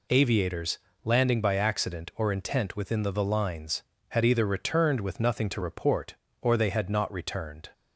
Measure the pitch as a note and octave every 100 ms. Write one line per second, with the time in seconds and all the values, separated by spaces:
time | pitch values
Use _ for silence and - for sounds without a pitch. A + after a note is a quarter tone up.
0 | _ C3 C3 A2+ F#2 E2+ E2+ - _ _
1 | A2+ B2 B2+ A#2+ G2+ G2 G#2+ G#2+ G2 E2+
2 | E2+ - G#2+ G2 - C3 G2+ - G2 A2
3 | G2+ G2 G2+ G#2+ G2 E2 D#2 - _ _
4 | _ A#2 A#2 A#2 G#2 G2 - E3 D#3+ C3
5 | G2 - A#2 - G#2+ - F2 - D3 F#2+
6 | - - _ _ A#2+ A#2 G#2+ G#2 F#2 G#2+
7 | G2+ F#2+ - F#2+ D#2+ D2+ - _ _